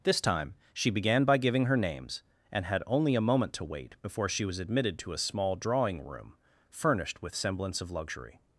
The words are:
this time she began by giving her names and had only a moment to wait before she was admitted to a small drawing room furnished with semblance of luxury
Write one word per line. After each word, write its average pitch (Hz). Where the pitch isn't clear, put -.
this -
time 78
she -
began 110
by 139
giving 127
her 131
names 73
and 95
had 95
only 143
a 113
moment 117
to -
wait 73
before 101
she 107
was 92
admitted 101
to 92
a 80
small 98
drawing 107
room 58
furnished 117
with 87
semblance 95
of 90
luxury 78